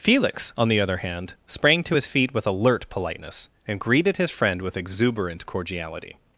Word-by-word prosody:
Felix, 255 +4 +3
on 115 - +3
the 110 -2 +4
other 95 -2 0
hand, 90 0 -8
sprang 155 +4 +5
to 165 - +1
his 145 -4 +2
feet 130 -1 +2
with 110 -4 -3
alert 115 +5 +2
politeness - - -7 0.2
and 105 -2 -5
greeted 160 +12 +3
his 180 -3 0
friend 95 -7 0
with 95 0 -7
exuberant 95 -1 -2
cordiality. 85 -3 -8
105 Hz, 180 wpm, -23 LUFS, 95-130 Hz, 0.2 s, sprang